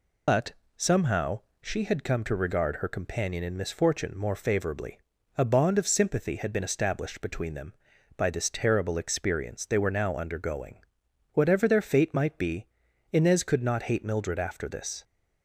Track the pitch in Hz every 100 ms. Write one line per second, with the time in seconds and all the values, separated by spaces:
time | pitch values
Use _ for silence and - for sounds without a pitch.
0 | _ _ - 110 - - _ _ - 185
1 | 156 95 71 101 _ _ - 214 214 175
2 | - 123 110 101 90 87 78 73 92 -
3 | 87 - 95 87 87 92 - - 165 156
4 | - 92 104 95 - 101 82 73 - -
5 | _ _ _ - 123 123 160 202 - -
6 | 202 - - 73 107 107 92 - 101 82
7 | 80 - 98 - 82 73 73 _ _ _
8 | _ - 95 85 - - 113 110 87 85
9 | - - 101 82 62 57 - 107 101 101
10 | 104 73 82 82 87 71 64 - _ _
11 | _ _ _ - 170 190 220 220 - 139
12 | 160 - 151 _ 85 85 - _ _ _
13 | _ 160 165 180 - 139 120 117 - 117
14 | 104 110 101 85 87 - 73 - - -
15 | _ _ _ _